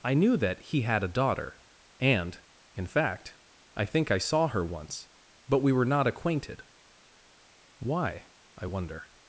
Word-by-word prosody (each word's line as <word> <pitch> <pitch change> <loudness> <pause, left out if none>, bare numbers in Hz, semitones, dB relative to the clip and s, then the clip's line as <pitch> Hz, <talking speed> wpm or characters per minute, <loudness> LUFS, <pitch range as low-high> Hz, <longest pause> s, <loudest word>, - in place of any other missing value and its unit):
I 125 +3 +2
knew 210 - +6
that - - 0
he 150 - -1
had 110 -3 +1
a 90 -2 -4
daughter, - - 0 0.4
and, 105 -10 +3 0.3
in 90 - -6
fact, - - -1 0.4
I 105 - 0
think 155 +8 +1
I 95 - +4
saw 155 - +3
her 100 - -1
once; 85 -3 -9 0.4
but 135 -1 +4
we 140 0 +5
were 130 -1 +4
not 140 +1 +3
acquainted." 150 +5 -2 1.1
"Why, - - -3 0.3
I - - -9
wonder?' 90 -4 -7
120 Hz, 155 wpm, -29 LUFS, 90-145 Hz, 1.1 s, knew